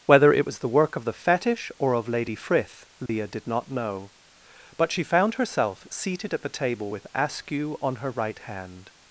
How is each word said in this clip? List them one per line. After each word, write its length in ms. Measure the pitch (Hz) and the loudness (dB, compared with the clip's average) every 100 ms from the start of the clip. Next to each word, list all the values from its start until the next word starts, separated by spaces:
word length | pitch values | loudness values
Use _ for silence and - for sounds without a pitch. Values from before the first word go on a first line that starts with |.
Whether 280 | - 143 147 | 8 10 10
it 140 | 127 139 | 6 2
was 140 | - | -4
the 80 | 123 | 0
work 280 | 131 156 - | 2 2 0
of 80 | |
the 100 | 113 | -6
fetish 580 | - - 175 240 233 - - | -2 2 2 2 -2 -6 -2
or 160 | 135 | 0
of 140 | 120 110 | 0 0
Lady 280 | 117 117 107 | -2 -2 -8
Frith, 500 | - 175 107 - - - | 0 0 0 -12 -20 -12
Leah 280 | 127 110 104 | -4 -4 -4
did 180 | 110 123 | -8 -4
not 240 | 117 - | -4 -4
know, 420 | 131 113 98 98 - - - - - - - | -6 -6 -8 -12 -20 -20 -20 -20 -20 -20 -2
but 140 | 165 | -2
she 120 | - | 0
found 300 | 151 175 214 | 2 2 2
herself 520 | - 247 - 107 95 - | 0 -2 0 -2 -2 -10
seated 440 | - 190 180 208 | -6 -4 -6 -6
at 80 | - | -6
the 80 | - | -6
table 420 | - 131 110 104 | -4 -4 -4 -6
with 160 | 101 - | -8 -6
Askew 640 | - 143 - - 147 151 147 | -4 -4 -4 -8 -6 -4 -4
on 160 | 139 123 | -4 -4
her 140 | 135 | -6
right 280 | 120 110 - | -4 -4 -6
hand. 520 | - 98 92 90 92 - - | -12 -12 -12 -16 -20 -20 -20